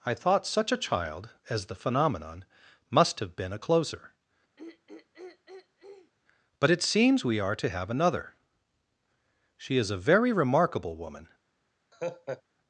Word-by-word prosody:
'I 120 - -1
thought 190 +5 +1
such 215 +3 0
a 250 -1 0
child 80 - -4 0.2
as 110 -3 -4
the - - -12
Phenomenon 95 - -2 0.4
must - - +4
have 90 -5 -8
been 95 0 -7
a 105 - -9
closer; 165 - -1 2.5
but - - +4
it 175 0 +3
seems 250 +5 +4
we 110 -3 0
are 100 +1 -2
to - - -3
have 95 +2 -7
another. 165 +9 -1 1.2
She 130 - -4
is 115 -5 +1
a 105 - -4
very 215 - +4
remarkable 125 - +1
woman. 80 -1 -15
120 Hz, 130 wpm, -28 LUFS, -, 2.5 s, must